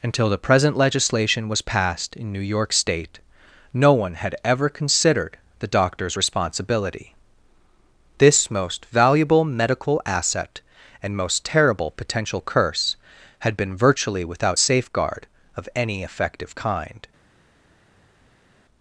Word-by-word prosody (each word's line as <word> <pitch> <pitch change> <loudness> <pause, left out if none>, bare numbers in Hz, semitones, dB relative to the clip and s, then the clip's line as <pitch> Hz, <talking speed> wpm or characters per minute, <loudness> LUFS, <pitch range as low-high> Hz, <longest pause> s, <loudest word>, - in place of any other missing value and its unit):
Until 115 -2 0
the 100 - 0
present 135 - +4
legislation 125 -5 +1
was 110 -1 -1
passed 90 -2 -3
in 110 -3 -10
New 100 0 -7
York 105 +2 -3
State, 80 -1 0 0.5
no 145 +3 +6
one 100 -10 -2
had - - -6
ever 125 +5 +1
considered 150 +2 +1 0.2
the - - -7
doctor's - - -1
responsibility; - - -3 1.0
this 145 +1 +7
most 95 -5 -5
valuable 150 +7 +5
medical 130 +2 -1
asset 90 -3 -2 0.4
and 100 0 -6
most 90 -2 -1
terrible 115 - +2
potential - - -5
curse - - 0 0.4
had 110 -2 -2
been 95 -3 -5
virtually 105 -6 +2
without 85 +1 -1
safeguard 130 +2 +1 0.3
of - - -11
any 110 -6 -3
effective 85 - -7
kind. - - -6
115 Hz, 120 wpm, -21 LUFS, 95-135 Hz, 1.0 s, this